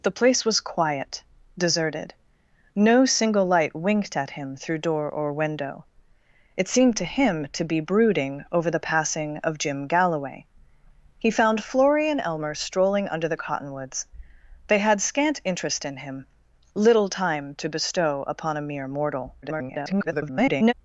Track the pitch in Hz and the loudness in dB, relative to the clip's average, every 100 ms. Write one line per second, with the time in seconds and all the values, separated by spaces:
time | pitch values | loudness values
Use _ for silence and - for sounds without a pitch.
0 | 202 - 240 247 226 202 - - 160 143 | -2 4 4 4 2 0 -2 -2 0 0
1 | - - _ _ _ - 175 165 160 147 | -6 -12 _ _ _ -2 0 0 -2 -4
2 | - _ _ _ _ _ _ 202 214 240 | -12 _ _ _ _ _ _ 4 6 8
3 | 262 - 220 208 180 175 151 156 180 214 | 6 4 2 2 4 4 2 -2 0 0
4 | 196 151 139 - 135 135 - 160 165 156 | 0 -4 -6 -8 -10 -10 -6 -4 -2 -2
5 | 147 - 147 147 156 151 139 151 - - | -2 -4 -4 -2 -4 -2 -8 -10 -20 -20
6 | _ _ _ _ _ - 185 247 254 214 | _ _ _ _ _ -4 2 6 4 4
7 | 170 - 262 160 143 - 160 160 156 202 | -4 2 2 2 -6 -4 0 0 2 4
8 | 226 160 135 139 - 175 165 160 - 160 | 4 4 -2 -6 -2 0 0 -2 0 0
9 | 156 165 151 151 160 151 156 139 139 170 | 0 -4 -6 -4 -4 -2 -4 -4 0 2
10 | 185 156 139 - - - - _ - _ | 2 0 -6 -12 -20 -20 -20 _ -20 _
11 | - _ 226 220 220 220 - 262 277 302 | -20 _ 0 4 2 2 -2 2 4 4
12 | 302 285 170 156 151 151 - 190 190 202 | 2 -2 -4 -4 -6 -6 -4 2 2 2
13 | 202 160 160 156 - 151 139 135 131 - | -2 -4 -4 -4 -4 -6 -6 -12 -10 -10
14 | - - - - - - - 208 214 208 | -10 -16 -20 -20 -20 -20 0 2 2 2
15 | - - 294 285 190 180 156 - 147 135 | 0 0 -2 -2 -4 -4 -4 -6 -8 -10
16 | 139 135 - _ _ _ _ - 214 226 | -12 -12 -16 _ _ _ _ 2 4 6
17 | 196 - 185 151 139 143 165 156 - 185 | 2 -2 -2 -2 -6 -8 -6 -4 -4 0
18 | 160 139 - 151 156 151 147 143 135 139 | 0 -2 -6 -6 -6 -4 -6 -8 -6 -4
19 | 147 143 127 - 135 156 127 147 143 196 | -4 -4 -8 -12 -8 -8 -6 -8 -2 -2
20 | 214 147 147 131 269 139 226 240 | 0 -4 -4 0 2 4 4 4